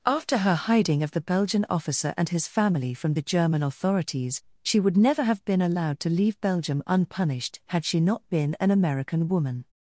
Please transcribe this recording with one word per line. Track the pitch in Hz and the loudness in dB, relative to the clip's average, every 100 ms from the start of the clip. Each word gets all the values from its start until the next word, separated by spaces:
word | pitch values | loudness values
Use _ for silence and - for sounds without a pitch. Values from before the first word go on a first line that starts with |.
After | - 294 - 233 | 0 0 0 0
her | 190 | 2
hiding | 165 - 226 190 147 | 2 2 2 2 0
of | 151 | 0
the | 170 | -4
Belgian | - 185 202 208 202 | -2 0 0 0 0
officer | 175 - 143 147 - | -2 -2 -4 -4 -2
and | 170 | -2
his | 170 - | -2 -2
family | - 208 165 123 | 0 2 0 -2
from | 123 156 | -2 -2
the | 151 | -2
German | - 175 165 156 | -2 0 2 0
authorities, | 143 - 190 196 156 135 123 127 - - | -2 -2 -2 -2 -2 -4 -6 -8 -14 -10
she | - 214 | 0 2
would | 196 185 | 4 4
never | 240 302 | 4 2
have | 233 220 | 0 -2
been | - 190 | 0 0
allowed | 175 175 160 143 | 2 0 -2 -2
to | 170 | -2
leave | 170 208 - | 2 0 0
Belgium | 196 180 156 143 - | -2 -2 -2 -4 0
unpunished | 185 175 - 170 127 - - - | 0 0 -2 -2 -2 -8 -14 -4
had | 175 | -4
she | - 170 | 0 0
not | 170 220 _ | 2 0 _
been | 165 147 151 | -2 -2 0
an | 190 | 2
American | 202 170 135 131 165 165 | 2 2 0 -2 -2 0
woman. | 185 139 123 - _ | 0 -2 -4 -10 _